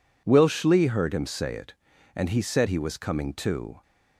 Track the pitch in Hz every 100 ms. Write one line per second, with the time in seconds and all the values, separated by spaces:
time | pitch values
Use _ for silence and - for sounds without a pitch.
0 | _ _ - 139 156 - 156 180 151 113
1 | 80 82 73 - 69 57 - - _ _
2 | _ - 87 110 101 139 113 87 78 -
3 | - 78 69 69 110 71 55 58 _ _
4 | _